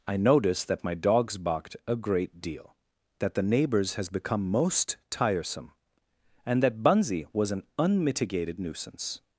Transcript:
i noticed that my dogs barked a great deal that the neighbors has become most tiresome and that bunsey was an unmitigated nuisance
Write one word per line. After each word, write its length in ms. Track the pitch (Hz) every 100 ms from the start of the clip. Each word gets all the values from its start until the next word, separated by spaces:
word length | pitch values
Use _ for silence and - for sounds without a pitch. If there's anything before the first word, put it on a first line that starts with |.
| -
i 100 | 98
noticed 500 | 107 143 98 90 -
that 160 | 92
my 100 | 90
dogs 440 | 85 101 113 117 101
barked 380 | 85 80 - - -
a 80 |
great 460 | 117 104 92 92 87
deal 340 | 85 76 - _ _ _ _ _
that 160 | 98
the 80 | -
neighbors 520 | 98 120 151 110 95
has 140 | - 90
become 400 | 95 - 107 92
most 480 | 110 175 - - - _
tiresome 640 | - 117 92 78 - 65 _ _ _ _ _ _ _
and 160 | - 123
that 200 | 127 110
bunsey 440 | 123 208 165 87 73
was 180 | 104 104
an 120 | 98 - -
unmitigated 840 | 170 202 151 - 104 95 85 85
nuisance 640 | 87 73 - - - - _